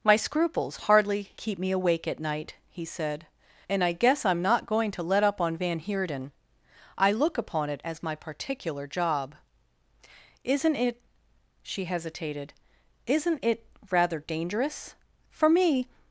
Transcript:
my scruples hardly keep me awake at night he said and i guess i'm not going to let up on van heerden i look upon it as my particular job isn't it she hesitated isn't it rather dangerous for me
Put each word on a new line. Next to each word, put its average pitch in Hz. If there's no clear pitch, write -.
my 214
scruples 220
hardly 208
keep -
me 185
awake 180
at 156
night 156
he 165
said 156
and 196
i 175
guess 240
i'm 175
not 196
going 220
to 190
let 190
up 202
on 165
van 170
heerden 160
i 196
look 269
upon 156
it 143
as -
my 156
particular 151
job 143
isn't 285
it 240
she -
hesitated 160
isn't 302
it 226
rather 175
dangerous 175
for -
me 320